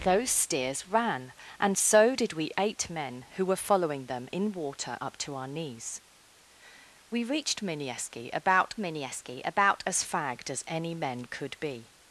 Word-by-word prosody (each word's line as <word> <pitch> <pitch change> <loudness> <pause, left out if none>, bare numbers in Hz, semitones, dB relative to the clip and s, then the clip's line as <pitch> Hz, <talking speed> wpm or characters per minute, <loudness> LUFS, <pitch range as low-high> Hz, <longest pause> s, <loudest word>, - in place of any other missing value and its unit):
Those 195 +7 +4
steers 135 +4 +2
ran 200 - 0 0.3
and 200 -1 +3
so 215 +6 +8
did 230 -8 0
we 155 -1 -3
eight 200 +1 +1
men 135 -6 -7
who 190 - 0
were 190 0 +2
following 170 -10 +1
them 125 -1 -7
in 200 +4 -1
water 150 -8 -6
up - - -7
to 145 - -4
our 130 0 -8
knees. 140 -6 -7 1.1
We 235 0 -1
reached 285 -3 0
Minnieski 135 - -6
about 185 -1 +4
Minnieski 140 - -6
about 200 -1 +4
as - - +4
fagged 150 -7 -3
as 130 -3 -4
any 165 +1 -4
men 125 -6 -5
could 140 +3 -8
be. 125 -7 -7
160 Hz, 160 wpm, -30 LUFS, 130-195 Hz, 1.1 s, so